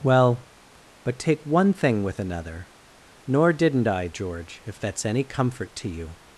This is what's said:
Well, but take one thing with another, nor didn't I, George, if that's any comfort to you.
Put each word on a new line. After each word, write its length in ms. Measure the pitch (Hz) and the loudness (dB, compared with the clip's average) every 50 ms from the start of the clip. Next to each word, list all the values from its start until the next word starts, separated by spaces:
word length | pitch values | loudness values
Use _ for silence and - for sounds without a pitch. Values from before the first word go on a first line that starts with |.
| 143 | 4
Well, 360 | 131 131 127 127 123 120 123 - - - - - - - - - - - - - | 4 6 6 6 6 4 0 -4 -20 -20 -20 -20 -20 -20 -20 -20 -20 -20 -8 -6
but 160 | 127 123 - | -6 -6 -2
take 260 | - 165 151 - - | 0 0 0 0 0
one 280 | 147 147 175 196 202 185 | 0 2 4 4 4 2
thing 300 | - - 139 113 104 98 | 2 2 0 2 2 -2
with 180 | 95 92 - | -4 -4 -4
another, 500 | 101 92 87 85 80 82 80 82 87 - - - - - - - - - - - - | -6 -6 -6 -8 -8 -10 -12 -14 -16 -16 -20 -20 -20 -20 -20 -20 -20 -20 -20 -16 -4
nor 260 | - 127 143 160 170 | 0 2 4 4 4
didn't 340 | 170 143 165 160 135 127 113 | 4 4 2 2 2 2 2
I, 200 | 110 98 92 90 | 2 0 -2 -4
George, 560 | 87 - - 101 90 85 85 82 - - - - | -6 -8 -8 -8 -8 -8 -10 -12 -14 -18 -16 -14
if 140 | 113 98 - | -14 -10 -8
that's 260 | - 104 92 - - | -8 -6 -6 -6 -4
any 200 | 110 107 131 135 | -2 -2 -2 -4
comfort 500 | - - - 127 123 123 - 95 - - | -4 -2 -2 -2 -2 -2 -6 -10 -10 -10
to 120 | - - 104 | -10 -10 -8
you. 260 | 82 82 82 78 82 - - - - | -8 -8 -10 -12 -14 -18 -20 -20 -20